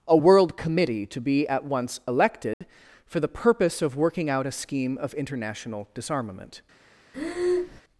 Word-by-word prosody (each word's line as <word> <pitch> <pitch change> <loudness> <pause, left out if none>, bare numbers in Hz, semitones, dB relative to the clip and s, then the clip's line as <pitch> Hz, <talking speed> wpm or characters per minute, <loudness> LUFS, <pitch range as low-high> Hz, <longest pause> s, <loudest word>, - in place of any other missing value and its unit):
A 160 - +8
world 180 0 +8
committee 160 - 0
to 135 - -9
be 140 +3 +1
at 135 +1 -2
once 125 -3 -3
elected 220 - 0 0.4
for - - -3
the - - 0
purpose 205 -9 +2
of 145 -4 -1
working 165 0 0
out 135 0 0
a 135 - -4
scheme 130 0 -4
of 145 -5 -7
international 110 -6 -7
disarmament. 115 - -7
140 Hz, 145 wpm, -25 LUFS, 125-165 Hz, 0.4 s, A